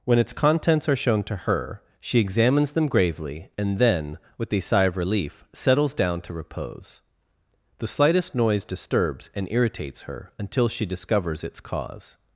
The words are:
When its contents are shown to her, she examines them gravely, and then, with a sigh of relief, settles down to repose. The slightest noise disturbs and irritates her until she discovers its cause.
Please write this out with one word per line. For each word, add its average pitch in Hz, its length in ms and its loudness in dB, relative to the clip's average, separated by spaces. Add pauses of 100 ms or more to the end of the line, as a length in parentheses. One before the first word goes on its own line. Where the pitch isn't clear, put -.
When 120 160 4
its 117 140 0
contents 156 560 2
are 143 60 4
shown 110 300 2
to 107 100 -4
her, 85 480 -4 (160)
she - 200 2
examines 117 520 2
them 156 160 0
gravely, 82 720 0
and 101 200 0
then, 80 400 2 (200)
with - 160 -4
a 101 60 2
sigh 95 260 2
of 92 120 0
relief, 90 560 -2
settles 135 400 2
down 87 300 0
to - 100 -12
repose. 80 680 -10 (760)
The 113 80 -4
slightest 165 480 0
noise 110 300 2
disturbs 90 680 -2
and 98 160 -4
irritates 107 520 -2
her - 360 -12
until 113 300 0
she - 160 -2
discovers 87 580 -2
its - 180 -10
cause. - 560 -8 (180)